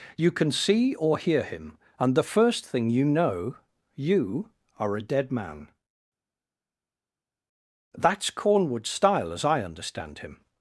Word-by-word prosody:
You 170 +2 +3
can 165 -4 0
see 225 - +2
or 155 -1 +1
hear 160 +1 0
him, 80 -1 -13 0.2
and 125 0 +1
the 155 - +4
first 230 +1 +2
thing 115 -3 -2
you 130 +4 +2
know 145 - 0 0.4
you 195 +7 -1 0.3
are 105 -2 -2
a 105 - -5
dead 135 +4 -2
man. 80 -11 -7 2.3
That's - - +1
Cornwood's 175 - +1
style, 195 - +2
as 85 - -6
I 150 -3 +2
understand 85 -4 -10
him." - - -15
145 Hz, 135 wpm, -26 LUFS, 110-180 Hz, 2.3 s, the